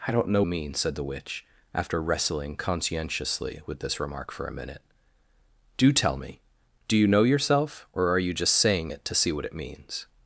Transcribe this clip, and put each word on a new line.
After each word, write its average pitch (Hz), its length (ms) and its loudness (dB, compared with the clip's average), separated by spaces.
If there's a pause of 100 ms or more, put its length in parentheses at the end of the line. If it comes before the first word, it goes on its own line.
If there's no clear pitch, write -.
"I - 40 -2
don't 117 180 2
know 101 160 4
mean," 80 280 -4
said 76 220 -2
the 76 80 -4
witch, - 420 -8 (280)
after 82 280 -2
wrestling 78 540 -2
conscientiously 80 1120 -4
with 71 140 -8
this - 180 -4
remark 71 320 -6
for - 160 -8
a 65 80 -8
minute. 65 280 -10 (960)
"Do 135 140 8
tell 76 260 2
me 65 220 -12 (480)
do 113 100 4
you 107 100 8
know 101 180 6
yourself, 143 680 2
or 90 160 2
are 92 120 4
you 90 120 0
just 85 220 0
saying 85 380 2
it - 160 -10
to - 80 -6
see - 180 2
what 73 140 -4
it - 80 -8
means?" 73 540 -10 (180)